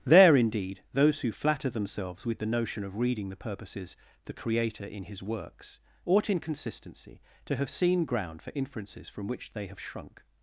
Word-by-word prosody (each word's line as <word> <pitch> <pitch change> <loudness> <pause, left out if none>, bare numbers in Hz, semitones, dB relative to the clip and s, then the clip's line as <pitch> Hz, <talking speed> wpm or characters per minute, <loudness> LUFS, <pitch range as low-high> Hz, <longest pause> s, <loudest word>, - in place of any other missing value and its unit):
There, 165 +3 +11
indeed, 105 -6 +1
those 145 +3 +5
who 120 -6 0
flatter 145 +3 0
themselves 100 -5 -5
with 115 -1 -2
the 110 - -3
notion 115 -2 -1
of 100 +1 -9
reading 120 -4 0
the 95 - -9
purposes 100 -3 -8 0.3
the - - -7
Creator 115 -2 -1
in 100 -2 -8
his 100 -1 -10
works, 110 +2 -8 0.2
ought 200 +4 +4
in 190 -4 +3
consistency 155 -2 -8 0.2
to - - -1
have 140 -2 -1
seen 180 -1 +3
ground 95 - -3
for - - -11
inferences 125 -7 -6
from 100 -1 -8
which 125 - -6
they 105 -3 -5
have 95 +1 -14
shrunk. - - -11
115 Hz, 185 wpm, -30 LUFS, 100-140 Hz, 0.3 s, There